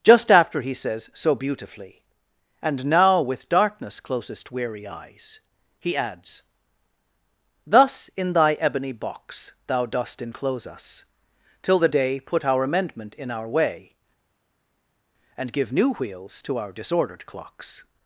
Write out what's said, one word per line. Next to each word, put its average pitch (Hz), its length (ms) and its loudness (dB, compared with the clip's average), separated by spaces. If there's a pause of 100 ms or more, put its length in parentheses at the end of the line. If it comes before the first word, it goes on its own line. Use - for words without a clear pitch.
Just 226 280 8
after 165 300 6
he 131 120 -6
says, 113 400 -4
so 151 220 2
beautifully, 110 640 -10 (600)
'And 139 240 -2
now 180 360 6
with 123 280 -4
darkness 185 500 0
closest - 520 -6
weary 113 380 -6
eyes,' - 520 -14 (380)
he 170 180 -4
adds: 104 460 -6 (1200)
Thus 247 500 4
in 185 180 -4
thy 156 200 4
ebony 139 380 -2
box - 640 -8 (120)
Thou 127 200 0
dost 123 360 -4
enclose 123 440 -6
us, - 380 -10 (580)
till 185 180 4
the 160 100 6
day 135 340 2
Put - 240 -4
our 131 180 2
amendment 139 520 -2
in 127 160 -10
our 113 180 -8
way, 117 440 -2 (1400)
And 127 160 -8
give 123 180 -2
new 226 220 2
wheels 98 500 -8
to 131 140 -4
our 101 160 -8
disordered 110 520 -2
clocks." - 580 -12 (220)